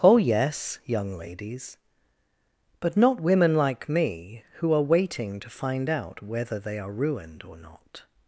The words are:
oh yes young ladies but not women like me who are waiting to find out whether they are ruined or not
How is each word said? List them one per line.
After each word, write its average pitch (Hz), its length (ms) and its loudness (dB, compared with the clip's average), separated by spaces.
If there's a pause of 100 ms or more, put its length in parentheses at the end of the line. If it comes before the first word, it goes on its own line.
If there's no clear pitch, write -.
oh 208 140 10
yes 135 680 0
young 101 320 -4
ladies 101 600 -12 (1000)
but 170 160 -2
not 240 240 4
women 170 360 4
like 139 340 0
me 110 560 -2 (140)
who 165 140 0
are 151 80 4
waiting 143 600 0
to - 80 -16
find 131 400 -4
out 123 340 -6
whether 110 360 -6
they 104 200 -6
are 101 120 -8
ruined 104 520 -6
or 85 140 -16
not - 460 -20 (240)